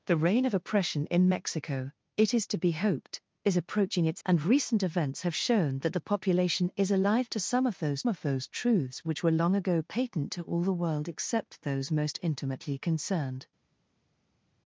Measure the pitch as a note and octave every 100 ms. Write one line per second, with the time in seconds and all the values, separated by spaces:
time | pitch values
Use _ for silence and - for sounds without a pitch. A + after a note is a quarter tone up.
0 | - E3 D#3+ A3+ B3+ G3+ - G#3 F3+ D3
1 | - F3 F#3 F#3 - D#3 - C3+ C3 _
2 | _ - G#3+ A#3+ - F3 F3+ D#3 G#3 C#3
3 | - - _ _ G3+ F3 E3+ G#3+ F#3+ -
4 | D#3+ E3 - E3+ D3+ C#4 - G#3+ F3+ E3+
5 | C#3+ - F3 - - A#3 D3 C3+ D#3+ F3
6 | - G#3 G3 F3+ F3+ - F3+ - F#3+ G3
7 | G3 A3+ B3 A3 - B3 C4 - D3+ C#3+
8 | B3 G3 D3 C3+ - - A#3+ G#3+ B2+ -
9 | D#3+ D3+ E3+ D#3+ E3+ G3 F#3 E3+ E3 A#3
10 | B3+ - - - E3+ E3+ F3+ F3+ E3+ D3+
11 | D3+ - - A3+ - - D3 C3+ C3+ D3+
12 | D3+ - F3 C#3+ C3+ C3+ - C#3 F3 D#3+
13 | - F#3 C3+ B2+ - _ _ _ _ _
14 | _ _ _ _ _ _ _